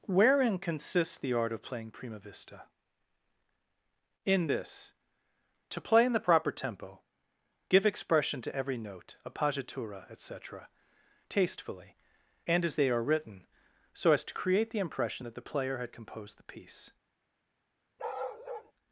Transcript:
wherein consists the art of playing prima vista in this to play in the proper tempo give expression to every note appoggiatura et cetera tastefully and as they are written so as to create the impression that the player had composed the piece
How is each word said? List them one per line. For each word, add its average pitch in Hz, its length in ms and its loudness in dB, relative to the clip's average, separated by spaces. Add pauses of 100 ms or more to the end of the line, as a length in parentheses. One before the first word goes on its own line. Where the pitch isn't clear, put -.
wherein 226 500 6
consists 165 600 0
the 131 160 -2
art 117 200 2
of 113 80 -6
playing 113 300 -8
prima 110 260 -8
vista 98 460 -12 (1600)
in 190 220 4
this - 480 -2 (760)
to - 140 -6
play 233 240 6
in 247 80 0
the 208 80 2
proper 160 300 4
tempo 98 500 -8 (680)
give 190 180 6
expression 151 560 2
to 139 140 -6
every 131 220 -2
note 101 480 -10
appoggiatura 123 840 -4
et 113 120 -12
cetera - 480 -10 (580)
tastefully 101 680 -2 (520)
and 170 180 2
as 151 120 0
they 139 140 4
are 120 140 2
written 123 420 -2 (460)
so - 200 2
as 143 120 4
to - 100 -8
create 208 360 0
the 214 100 -2
impression 123 460 -2
that 117 100 -8
the 123 80 -10
player 135 360 -2
had 123 160 -8
composed 107 440 -12
the - 60 -20
piece - 480 -12 (2000)